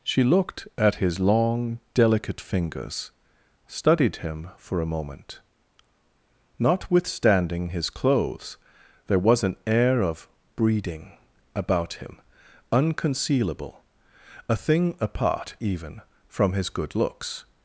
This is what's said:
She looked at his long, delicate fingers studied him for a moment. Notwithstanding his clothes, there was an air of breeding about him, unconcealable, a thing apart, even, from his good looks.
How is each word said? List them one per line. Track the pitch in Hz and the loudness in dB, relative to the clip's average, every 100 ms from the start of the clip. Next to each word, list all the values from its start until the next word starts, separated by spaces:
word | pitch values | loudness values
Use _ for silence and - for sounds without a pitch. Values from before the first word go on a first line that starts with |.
She | - - | -2 2
looked | 123 180 185 - - - | 4 2 0 -8 -16 0
at | 107 | 0
his | - 92 85 | 2 0 2
long, | 95 110 117 120 120 120 _ | 2 4 2 -2 -4 -8 _
delicate | - 113 110 - - | 4 4 4 0 -8
fingers | - 95 85 67 53 - - _ _ _ _ _ _ | -4 -2 -2 -6 -10 -10 -14 _ _ _ _ _ _
studied | - 147 165 120 - | -2 2 4 2 0
him | 80 78 87 - | -8 -8 -12 -16
for | - 90 | -4 -2
a | 82 | -2
moment. | 80 73 69 - - _ _ _ _ _ _ _ _ _ _ _ _ | -4 -6 -12 -18 -20 _ _ _ _ _ _ _ _ _ _ _ _
Notwithstanding | 120 185 - 175 175 - 113 95 85 87 87 | 0 0 2 2 2 0 4 4 2 -2 -4
his | 87 80 | -4 -6
clothes, | - 131 135 71 60 - - _ _ _ _ - | -2 2 2 0 -6 -14 -18 _ _ _ _ 0
there | 95 | 2
was | 101 120 | 4 4
an | 98 - - | 2 -2 -2
air | 113 123 131 | 2 2 2
of | 90 80 - _ _ | 0 -2 -14 _ _
breeding | - 113 110 92 80 85 - _ _ _ | 0 2 2 -2 -10 -14 -20 _ _ _
about | - 90 90 85 | -6 0 0 -2
him, | - - - _ _ - - _ | -10 -14 -16 _ _ -20 -20 _
unconcealable, | 120 160 156 156 131 - 135 95 76 71 - _ _ _ _ - - - | 0 2 0 -2 -2 0 0 0 -4 -12 -14 _ _ _ _ -20 -16 -4
a | |
thing | 113 - 160 175 - | -2 2 2 2 -2
apart, | 110 - 104 80 - - | -6 0 -2 -2 -8 -6
even, | 110 87 80 113 - _ _ | -4 -4 -6 -14 -20 _ _
from | - 98 | 0 2
his | 98 92 | 2 -2
good | - 76 | -4 -4
looks. | 107 - - - - - _ | -2 -2 -4 -12 -12 -18 _